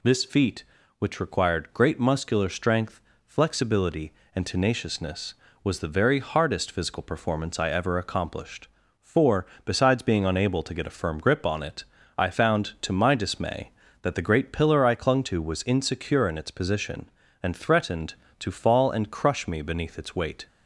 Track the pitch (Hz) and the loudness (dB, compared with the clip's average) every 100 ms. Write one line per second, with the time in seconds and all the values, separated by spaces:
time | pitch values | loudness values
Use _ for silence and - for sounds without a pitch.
0 | 117 131 - 143 123 - - _ _ _ | 4 2 2 2 0 -2 -20 _ _ _
1 | 101 - 92 - 90 82 - - 131 175 | -4 -4 -4 2 2 2 -4 2 2 4
2 | 123 135 - 107 95 - 117 113 110 - | 0 0 0 0 0 0 2 2 0 -10
3 | _ _ _ - 160 - 117 107 90 82 | _ _ _ 0 0 0 0 2 0 -4
4 | 78 _ _ 95 92 90 98 117 80 - | -10 _ _ -6 -2 0 0 0 -6 -8
5 | 78 76 - - _ _ 101 87 82 87 | -8 -10 -14 -16 _ _ -6 -4 -2 2
6 | 113 139 - 156 160 92 - - 85 - | 2 2 0 0 0 -2 -4 -6 -6 -8
7 | - 82 - 80 80 - 82 82 90 90 | -10 -8 -4 -4 -4 -4 -2 -2 -2 -4
8 | - 98 85 - - - - _ _ _ | -2 -4 -4 -8 -12 -16 -20 _ _ _
9 | _ 165 147 98 - - - 101 131 127 | _ 4 4 2 -2 -12 -6 2 4 4
10 | - 107 95 92 101 87 - 82 76 - | 2 2 2 2 2 0 -4 -8 -8 -4
11 | 87 78 120 151 85 78 73 - - _ | -4 0 0 0 -2 -4 -6 -12 -18 _
12 | _ - 92 - 113 107 101 - - 92 | _ -2 -2 2 2 2 -2 -8 -4 2
13 | 120 139 95 - 80 - - _ _ _ | 2 2 -2 -4 -6 -8 -12 _ _ _
14 | 90 87 85 113 135 - 151 147 127 117 | -4 -4 2 2 2 0 2 4 4 2
15 | - 135 131 87 80 80 - 131 131 135 | 2 0 0 -4 -4 -4 0 0 0 -6
16 | - 143 101 78 - - 90 101 - - | 0 0 2 -2 -10 -6 -2 -2 -4 -10
17 | - _ _ _ 90 85 - 165 - 85 | -12 _ _ _ -6 -4 2 2 2 -6
18 | 80 - _ _ - - 113 123 131 107 | -6 -10 _ _ -8 0 4 4 4 0
19 | 104 - 147 139 - 80 76 85 82 - | -4 0 0 0 -4 -6 -4 -4 -4 -8
20 | - 95 82 - - _ | -8 -4 -4 -6 -20 _